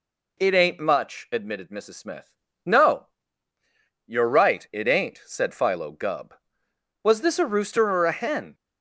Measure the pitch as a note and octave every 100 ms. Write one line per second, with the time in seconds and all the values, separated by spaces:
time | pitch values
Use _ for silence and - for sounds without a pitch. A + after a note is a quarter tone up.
0 | _ _ _ _ F#3+ F#3 F3 F3 D#3 C#3+
1 | A2+ - - A#2 G#2 G#2 F2 G2 - F2+
2 | G#2 D#2 _ _ _ _ - A#3 D#4 -
3 | _ _ _ _ _ _ _ _ _ _
4 | _ A#2 A#2 C#3+ F#3+ G2 - G#2 G#2+ E3
5 | D3 - - - G2+ - A#2 F2+ D2+ D#2+
6 | G2+ D#2+ A1+ - _ _ _ _ _ _
7 | G#3 A3 E4 D#4+ C#4+ G#3 G3+ A3+ G#3+ F#3
8 | E3+ D#3 A#3 D4 F2 _ _ _